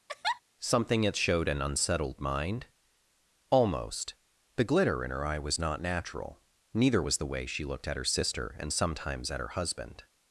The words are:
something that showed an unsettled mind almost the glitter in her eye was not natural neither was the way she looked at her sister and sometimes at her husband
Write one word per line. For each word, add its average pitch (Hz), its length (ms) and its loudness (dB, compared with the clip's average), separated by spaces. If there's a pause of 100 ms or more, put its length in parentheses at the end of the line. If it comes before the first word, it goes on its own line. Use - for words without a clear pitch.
(600)
something 117 400 2
that 101 140 4
showed 85 320 2
an 73 140 0
unsettled 71 580 0
mind 76 460 -2 (840)
almost 90 640 2 (420)
the 120 80 4
glitter 117 400 4
in 64 60 -6
her 69 140 -2
eye 76 140 -2
was 76 180 -2
not 78 240 -2
natural 87 600 -6 (320)
neither 113 280 6
was 73 180 2
the 73 120 -2
way 65 160 -4
she - 180 -4
looked 69 240 -6
at 71 80 -2
her 65 80 -4
sister - 540 -2
and 76 160 -6
sometimes 69 560 -2
at 67 100 -4
her 60 100 -8
husband - 560 -6 (260)